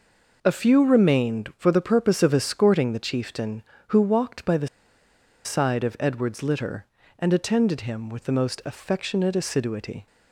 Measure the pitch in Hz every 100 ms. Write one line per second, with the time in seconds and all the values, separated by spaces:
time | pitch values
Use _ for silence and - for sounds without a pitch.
0 | _ _ _ _ 185 - 226 269 269 247
1 | 185 135 120 113 107 _ 180 175 - 226
2 | 220 185 156 139 - - 208 185 123 113
3 | - 127 113 - 110 110 _ _ _ 214
4 | 202 220 247 - - 165 143 _ _ _
5 | _ _ _ _ - - 135 123 120 -
6 | 143 117 123 107 139 147 127 107 - _
7 | _ _ 180 175 - 233 226 147 110 110
8 | 113 117 - 131 127 - - - - 190
9 | - 196 185 185 - 143 117 107 - 110
10 | - _ _